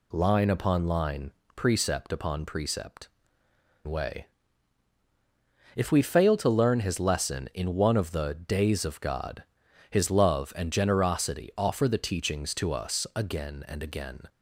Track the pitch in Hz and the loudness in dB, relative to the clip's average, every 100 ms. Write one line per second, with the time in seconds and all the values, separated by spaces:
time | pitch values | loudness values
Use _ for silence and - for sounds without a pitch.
0 | _ 82 92 104 101 90 101 90 85 85 | _ 0 2 4 2 2 0 0 0 0
1 | 76 69 69 _ _ - 127 110 - 71 | -2 -4 -10 _ _ -2 0 2 0 -4
2 | - 80 87 76 76 80 73 - - - | -6 -6 -4 -4 -6 -6 -6 -6 -10 -18
3 | - _ _ _ _ _ _ _ 76 78 | -20 _ _ _ _ _ _ _ -8 -6
4 | 69 - - _ _ _ _ _ _ _ | -6 -8 -16 _ _ _ _ _ _ _
5 | _ _ _ _ _ _ _ - 123 151 | _ _ _ _ _ _ _ -6 2 4
6 | 135 170 196 214 127 110 117 123 98 85 | 4 6 6 6 4 4 4 4 0 0
7 | 92 85 - 67 65 - 90 90 107 113 | 0 2 -2 -6 -8 -4 -2 4 4 4
8 | 82 82 73 76 87 98 104 104 80 - | 2 -2 -4 -6 -4 2 2 2 -2 -4
9 | - 67 - - - _ _ _ - 104 | -6 -4 -6 -12 -20 _ _ _ -2 0
10 | 85 98 95 71 69 80 85 101 101 98 | 2 4 4 4 -4 -6 -2 0 2 2
11 | 92 85 - - - - 98 - 135 110 | 2 0 -4 -6 -10 -4 -4 0 0 0
12 | - 87 - 78 73 - 90 65 53 - | -2 -4 -2 -4 -6 -4 -2 -2 -4 -6
13 | - - 98 80 73 71 - 78 76 76 | -6 -6 -4 -4 -6 -10 -10 -10 -8 -8
14 | 67 64 - _ | -10 -12 -18 _